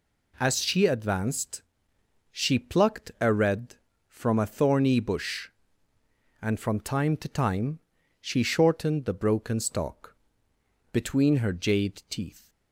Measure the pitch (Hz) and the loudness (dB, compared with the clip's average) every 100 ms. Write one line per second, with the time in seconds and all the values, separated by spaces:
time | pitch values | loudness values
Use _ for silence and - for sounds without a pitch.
0 | _ _ _ - 135 - - 180 190 123 | _ _ _ -4 -2 0 -2 2 2 0
1 | 104 95 104 147 - - _ _ _ _ | -2 -2 -2 -4 -8 -12 _ _ _ _
2 | _ _ _ - - 127 - 170 214 220 | _ _ _ -6 0 0 0 2 2 0
3 | - - 120 107 104 101 120 - _ _ | -18 -2 0 4 2 0 -6 -20 _ _
4 | _ - 120 110 107 - 143 139 135 127 | _ -6 0 0 0 0 2 4 4 2
5 | 107 87 - - - _ _ _ _ _ | 0 -4 -4 -10 -12 _ _ _ _ _
6 | _ _ _ _ 107 110 - 107 - 139 | _ _ _ _ -4 -4 -2 -4 -2 -2
7 | 151 156 - - 120 95 123 160 _ _ | 0 -2 -4 -2 0 0 -4 -6 _ _
8 | _ _ - 131 117 - 160 160 156 156 | _ _ -4 -2 0 4 2 2 -4 -2
9 | 127 95 107 107 - 113 - 101 71 - | -4 -2 0 0 -2 -4 -2 -4 -6 -10
10 | - _ _ _ _ _ _ _ _ 120 | -20 _ _ _ _ _ _ _ _ -4
11 | - 135 143 143 110 87 104 101 101 - | -2 2 4 4 0 -2 0 0 0 -6
12 | _ - 90 - _ _ _ | _ -10 -10 -12 _ _ _